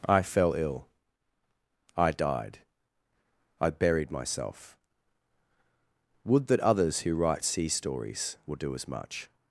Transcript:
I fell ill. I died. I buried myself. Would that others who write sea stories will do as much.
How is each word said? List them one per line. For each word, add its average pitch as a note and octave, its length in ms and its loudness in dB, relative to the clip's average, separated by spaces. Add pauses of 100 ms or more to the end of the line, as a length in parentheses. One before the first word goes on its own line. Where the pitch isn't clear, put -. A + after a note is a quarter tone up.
I G2 160 6
fell F2+ 320 2
ill. C#2+ 340 -4 (1080)
I E2+ 160 2
died. B1+ 480 -4 (1000)
I E2 100 2
buried D#2+ 420 0
myself. B1 640 -8 (1500)
Would C3 240 2
that B2+ 120 4
others F#2+ 420 4
who E2+ 140 0
write D#2+ 280 2
sea - 240 -2
stories A#1+ 760 -6
will D2+ 100 -6
do C#2 200 -6
as - 120 -10
much. - 440 -10 (180)